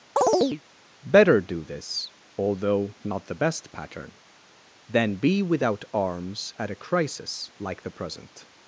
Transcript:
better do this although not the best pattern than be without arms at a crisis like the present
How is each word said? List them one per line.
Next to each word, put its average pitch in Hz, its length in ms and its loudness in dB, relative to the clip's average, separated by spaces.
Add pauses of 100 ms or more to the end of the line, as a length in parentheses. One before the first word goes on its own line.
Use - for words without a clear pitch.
(1040)
better 151 360 8
do 82 240 -8
this - 460 -10 (260)
although 101 680 0
not 98 220 -4
the 90 100 -8
best 156 380 -2
pattern - 440 -14 (720)
than 110 300 0
be 185 260 2
without 139 400 0 (100)
arms 92 640 -4
at 104 140 -6
a 95 40 -6
crisis - 840 -6
like 95 220 -8
the 87 100 -8
present - 560 -12 (200)